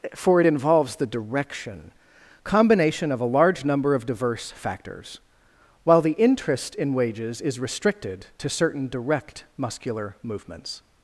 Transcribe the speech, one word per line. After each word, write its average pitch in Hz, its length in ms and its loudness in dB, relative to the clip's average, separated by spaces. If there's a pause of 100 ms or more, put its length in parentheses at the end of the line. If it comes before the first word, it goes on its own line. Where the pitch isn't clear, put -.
(140)
For 180 260 4
it 170 60 6
involves 147 500 4
the 143 100 -2
direction 110 840 -8 (520)
combination 190 680 4
of 123 80 -4
a 123 60 0
large 147 380 4
number 143 300 0
of 120 120 -2
diverse 117 440 -4
factors, - 720 -12 (640)
while 165 180 6
the 156 100 2
interest 220 640 0
in 143 200 -2
wages 113 480 -2
is 120 180 -4
restricted 117 640 -4 (120)
to 147 120 -6
certain 143 380 -2
direct 127 560 -4 (140)
muscular 110 640 -6
movements. - 600 -10 (220)